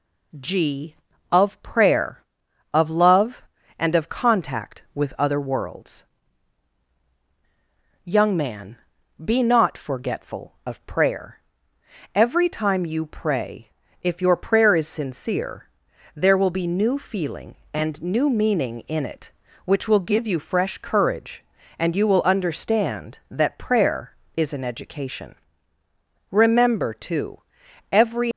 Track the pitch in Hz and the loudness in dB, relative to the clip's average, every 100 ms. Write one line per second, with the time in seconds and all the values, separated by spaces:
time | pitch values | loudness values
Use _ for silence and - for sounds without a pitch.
0 | _ _ _ 147 135 190 156 139 151 _ | _ _ _ -12 -4 0 0 -2 -10 _
1 | _ _ _ 180 202 - - - 202 123 | _ _ _ 4 4 0 -4 4 4 4
2 | 73 - _ _ _ _ _ 156 156 160 | -2 -10 _ _ _ _ _ 0 2 4
3 | 180 185 226 - _ _ _ - 165 165 | 6 6 4 -4 _ _ _ -4 0 0
4 | 151 - 240 208 151 127 - - _ 143 | -2 -2 2 2 -2 -6 -8 -20 _ -4
5 | 143 - 143 143 139 131 90 85 - - | -4 0 -2 0 -2 -4 -4 -10 -12 -12
6 | - _ _ _ _ _ _ _ _ _ | -12 _ _ _ _ _ _ _ _ _
7 | _ _ _ _ _ _ _ _ _ _ | _ _ _ _ _ _ _ _ _ _
8 | 175 196 214 180 139 104 101 120 _ _ | -2 2 2 0 -2 -6 -14 -18 _ _
9 | _ - 160 240 233 240 196 - - 127 | _ -10 -2 0 4 4 2 -2 -8 -6
10 | 127 - - 101 - _ - 120 - - | -4 -6 -8 -12 -12 _ -12 -12 -8 0
11 | 147 104 - - _ _ _ _ _ - | 0 0 -12 -20 _ _ _ _ _ -20
12 | - 196 240 320 349 - 208 190 170 160 | -4 2 2 2 0 0 -2 0 -2 -4
13 | 156 - 156 131 95 92 - _ _ _ | -6 -4 -2 -2 -4 -10 -18 _ _ _
14 | 180 170 180 175 - 220 220 175 151 - | -4 0 2 2 2 4 6 4 0 -2
15 | 135 - - 170 64 - _ _ _ _ | -4 -4 -2 -2 -4 -10 _ _ _ _
16 | - - 185 190 190 180 175 180 220 277 | -20 0 2 4 2 -2 -2 0 0 -2
17 | - 202 143 85 71 - _ 151 156 147 | -6 -6 -4 -6 -12 -20 _ -4 -4 -4
18 | 175 208 294 226 214 190 123 117 - 156 | -2 0 0 0 0 0 -2 -6 -6 -4
19 | 127 - - _ _ _ - 190 - 208 | -4 -8 -16 _ _ _ -2 -2 2 0
20 | 175 226 226 170 - 180 190 - - 214 | 2 -2 0 -4 -2 -2 0 -6 -2 0
21 | 151 85 - - _ _ - - 170 170 | 0 -2 -10 -18 _ _ -20 -4 -2 0
22 | 214 190 175 190 180 160 - 220 160 107 | 2 2 2 0 -2 -4 -2 0 0 -4
23 | 80 - _ 139 151 - - 247 143 67 | -10 -18 _ -2 -2 -2 0 2 2 0
24 | 120 _ _ - 151 135 127 117 107 - | -10 _ _ -4 -4 -2 -6 -8 -12 -8
25 | 135 - 64 - _ _ _ _ _ _ | -8 -8 -14 -18 _ _ _ _ _ _
26 | _ _ _ 196 226 233 240 220 127 - | _ _ _ 2 4 4 4 2 -4 -6
27 | - 165 104 - _ _ - - _ 196 | -4 -4 -4 -10 _ _ -20 -20 _ 2
28 | 233 233 240 | 2 0 -4